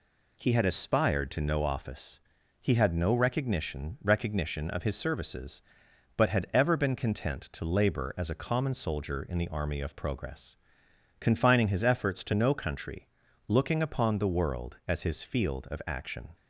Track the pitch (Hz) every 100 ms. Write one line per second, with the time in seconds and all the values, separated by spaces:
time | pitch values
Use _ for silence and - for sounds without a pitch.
0 | _ _ _ _ - 117 98 - - 135
1 | 151 73 67 - 73 76 73 67 - 64
2 | - - _ _ _ _ - 117 104 85
3 | 87 120 123 - 127 87 - 67 76 110
4 | 98 104 107 104 78 - 78 87 110 -
5 | 160 135 80 - 69 - _ _ _ _
6 | _ - 107 101 - 123 147 156 139 127
7 | 117 104 - 71 - - 82 95 104 78
8 | 65 - 85 85 - 120 135 131 - 76
9 | 71 69 - 87 87 76 73 71 69 -
10 | 76 69 64 67 - - _ _ _ _
11 | _ _ - 113 127 123 107 92 117 123
12 | 101 90 - 104 120 143 - 69 - -
13 | _ _ _ _ - 110 131 160 156 -
14 | 113 104 101 87 80 62 62 - - 82
15 | 87 78 - 127 87 65 - 78 - 65
16 | - - 58 -